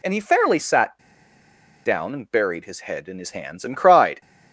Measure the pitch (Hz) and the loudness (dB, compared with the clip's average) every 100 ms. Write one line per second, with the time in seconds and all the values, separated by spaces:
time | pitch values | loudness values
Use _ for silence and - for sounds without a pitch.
0 | 190 208 - - 392 175 - 135 110 _ | -4 -6 0 2 4 0 2 2 0 _
1 | _ _ _ _ _ _ _ _ - 92 | _ _ _ _ _ _ _ _ -4 -2
2 | 87 139 107 117 98 85 90 92 - 80 | -4 -10 -4 -2 0 -4 -12 -16 -10 -10
3 | 78 92 90 95 69 90 120 127 185 170 | -10 -14 -12 -12 -14 -12 -12 2 6 6
4 | 95 71 _ _ _ | 4 -2 _ _ _